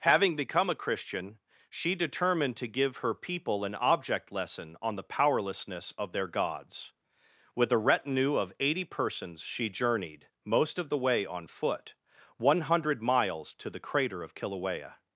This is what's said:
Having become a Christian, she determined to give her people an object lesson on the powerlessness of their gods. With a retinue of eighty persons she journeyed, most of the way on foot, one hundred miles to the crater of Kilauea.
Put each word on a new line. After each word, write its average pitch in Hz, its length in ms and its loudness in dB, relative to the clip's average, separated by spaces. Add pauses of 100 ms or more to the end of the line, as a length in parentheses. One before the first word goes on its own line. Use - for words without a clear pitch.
Having 170 340 6
become 151 320 2
a 180 60 0
Christian, 104 640 -4 (320)
she - 240 -2
determined 165 640 0
to 123 100 -4
give 127 300 0
her 117 160 0
people 110 500 -2
an 101 120 -4
object 127 560 0
lesson 87 500 -6
on 110 140 -2
the 98 80 -6
powerlessness 104 920 0
of 101 160 -4
their 98 140 0
gods. 87 680 -4 (640)
With 120 160 2
a 123 60 6
retinue 135 580 2
of 98 240 0
eighty 156 240 0
persons 101 580 -4
she - 280 -4
journeyed, 98 560 -2 (180)
most 127 360 2
of 156 100 -6
the 151 80 0
way 123 260 4
on 85 220 -6
foot, - 480 -4 (440)
one 147 240 6
hundred 147 420 2
miles 107 560 2
to - 100 -6
the 92 100 -8
crater 104 440 -2
of 80 100 -12
Kilauea. 92 600 -4 (220)